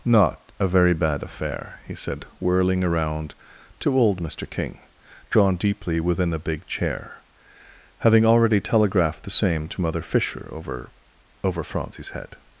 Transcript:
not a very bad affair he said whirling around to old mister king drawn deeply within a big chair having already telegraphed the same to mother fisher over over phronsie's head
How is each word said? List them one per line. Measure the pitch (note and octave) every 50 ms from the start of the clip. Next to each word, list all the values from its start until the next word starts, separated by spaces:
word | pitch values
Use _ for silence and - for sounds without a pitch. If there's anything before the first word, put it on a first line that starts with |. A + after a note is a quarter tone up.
| _
not | A#2+ A#2+ A2 F#2 C#2 - - _ - - _
a | G2+
very | F2+ F2+ F#2 F2+ F2+ F2
bad | D#2+ E2 D#2 D2 C#2+
affair | - D#2 - - D#2 D2 - - - - - - -
he | - F2
said | - - - C#2+ C#2+ - - - _
whirling | F#2 F2+ F2+ F#2 F#2 F2+ F#2 F#2 F#2
around | F2+ E2+ E2 D#2+ D#2 D#2 D#2 D#2 D2 - _ - - - - - - - _
to | - D3+ C3 C3
old | A#2+ G#2+ F#2+ F2+
mister | E2+ D#2+ - - -
king | - - - E2 A#1+ - - - _ _ _ _ - - - - _
drawn | - A2+ G2+ G2 F#2
deeply | F2 - G2+ G2+ _ - F2 E2 E2
within | E2 F2 F2 F2 F2+ F2 E2
a | D#2
big | - E2 D#2+ D2+ -
chair | - - - F2+ D#2+ B1 - - - - - _ _ _ _ _ - - - - - - - - _ _ _
having | - A#2 A2 A2 A2
already | A2+ A#2 A#2 A#2 A2 A2 G2+
telegraphed | - - - A2 G#2+ G2+ F#2 F#2+ E2+ D#2 D2+ - -
the | F#2+
same | - - A2 F#2 E2 D#2 D#2
to | D#2+ - -
mother | F2 E2 D#2+ E2
fisher | D#2+ - - A#2+ - - - - - G1+
over | - D#2 E2 - C2 A#1+ A#1+ - _ _ _ _ _ _ _ _ _ _ -
over | F#2+ F2 E2+ D2+
phronsie's | - - F2 C#2 C#2+ - - C#2+ -
head | - - G1+ - - - _ _ _ _